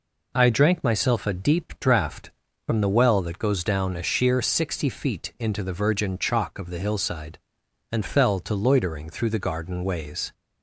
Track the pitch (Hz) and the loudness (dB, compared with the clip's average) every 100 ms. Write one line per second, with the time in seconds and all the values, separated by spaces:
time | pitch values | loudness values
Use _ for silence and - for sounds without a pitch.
0 | _ _ _ 127 123 113 151 180 127 113 | _ _ _ 4 4 6 4 4 2 2
1 | - 117 - 92 143 165 - - 131 117 | 2 0 0 0 2 0 -2 -4 2 4
2 | 78 - - _ _ _ - 110 101 104 | 2 -6 -18 _ _ _ -2 0 2 4
3 | 127 104 85 82 107 98 98 98 95 87 | 4 4 0 -4 -2 0 0 0 0 -2
4 | - - 127 127 - - 160 - 139 - | -4 0 0 0 -2 -4 -4 -2 -4 -2
5 | 139 95 - _ 113 104 95 87 104 104 | -4 -4 -10 _ -4 -2 -4 0 0 0
6 | 98 90 - 117 104 - 87 87 101 107 | -2 -4 -2 -2 -2 -8 -8 -4 -2 -2
7 | - 80 73 - _ _ _ _ _ 113 | -4 -6 -10 -14 _ _ _ _ _ -4
8 | - 147 120 95 - 101 113 135 92 76 | 0 2 4 2 -2 0 2 2 2 -4
9 | 80 - 117 104 92 82 85 90 90 87 | -10 -4 -2 0 -2 -4 -4 -2 -2 -2
10 | 73 78 - _ _ _ | -6 -8 -10 _ _ _